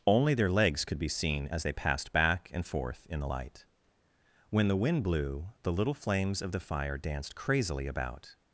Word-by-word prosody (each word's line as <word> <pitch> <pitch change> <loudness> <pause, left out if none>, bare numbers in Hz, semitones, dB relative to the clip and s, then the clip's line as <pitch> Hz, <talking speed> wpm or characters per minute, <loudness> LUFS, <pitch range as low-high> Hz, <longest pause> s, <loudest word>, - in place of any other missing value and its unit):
Only 125 +9 +7
their 110 -8 +3
legs 95 -6 +4
could - - -4
be - - -2
seen 75 -2 -1
as 85 -1 -3
they 75 - -1
passed - - -1
back 80 +3 +4
and 85 0 -3
forth 70 -8 -5
in 80 - -4
the 70 -1 -4
light. 65 -2 -7 0.8
When 105 -1 +4
the 100 -1 +3
wind 135 - +2
blew 75 -1 -2
the 90 - 0
little 105 +11 +1
flames 100 -7 0
of 95 - -5
the 95 - -2
fire 70 -4 -4
danced 75 +3 -6
crazily 90 - 0
about. 65 -2 -6
85 Hz, 195 wpm, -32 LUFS, 70-100 Hz, 0.8 s, Only